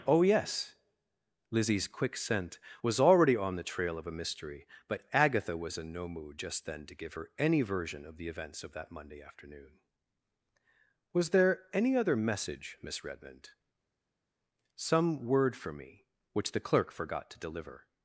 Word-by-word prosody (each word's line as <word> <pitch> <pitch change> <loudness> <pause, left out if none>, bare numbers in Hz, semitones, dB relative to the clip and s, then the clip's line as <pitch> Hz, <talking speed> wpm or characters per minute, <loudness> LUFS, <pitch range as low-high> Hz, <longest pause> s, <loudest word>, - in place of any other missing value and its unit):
"Oh, 165 - +7
yes." 205 +3 +2 0.8
Lizzie's 110 -4 +2
quick 130 +5 -4
scent 95 -7 -3 0.2
was 120 +1 +1
already 165 -3 +9
on 95 -4 -2
the 85 - -7
trail 85 -2 -3
of 80 - -11
a 85 - -7
mystery, 75 -3 -7 0.2
but - - -6
Agatha 85 - +4
was 85 +1 -7
in 80 -1 -9
no 90 +1 -7
mood 75 -4 -12
just - - -5
then 75 -2 -9
to - - -15
give - - -11
her 80 - -10
any 155 0 +4
version 85 - -5
of 80 - -16
the 85 +1 -10
events 85 - -9
of - - -13
that - - -11
Monday 75 -1 -15
afternoon. 70 -2 -20 1.3
"Was 175 -2 +1
there 185 0 +4
any 245 +7 +3
other 240 - +3
message, 110 -3 -3
Miss - - -7
Redmond? 65 0 -14 1.3
Some 160 -5 +1
word 130 0 +3
for 85 - -9
me, 70 -3 -16 0.3
which - - -2
the - - -1
clerk - - +2
forgot - - -7
to - - -16
deliver?" 80 0 -11
95 Hz, 165 wpm, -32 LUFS, -, 1.3 s, already